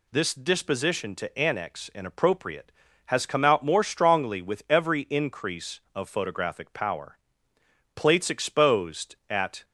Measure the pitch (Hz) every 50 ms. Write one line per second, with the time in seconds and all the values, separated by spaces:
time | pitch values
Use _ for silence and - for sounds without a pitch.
0 | _ _ - 143 160 - - 135 127 160 185 175 - - 143 120 139 170 170 -
1 | - 104 95 - 110 - _ - 147 165 135 95 85 76 _ - - - _ 104
2 | 92 92 _ - - 175 190 - - 87 78 71 - _ _ _ _ _ _ _
3 | _ - 127 127 - - - 135 139 147 151 - 131 143 165 208 208 - - -
4 | 175 165 165 160 139 113 104 92 87 92 104 - - - 147 170 165 160 160 143
5 | 131 _ 143 143 147 135 - - - 98 87 82 - - - - _ _ _ 98
6 | 95 - - 107 95 92 87 - 90 85 80 - 76 _ _ - 107 104 92 76
7 | 71 - - _ _ _ _ _ _ _ _ _ _ _ _ _ _ _ _ -
8 | - 151 165 175 - - 165 - - - _ 151 151 143 120 101 87 82 76 -
9 | - _ - _ _ _ 104 101 95 95 - - - _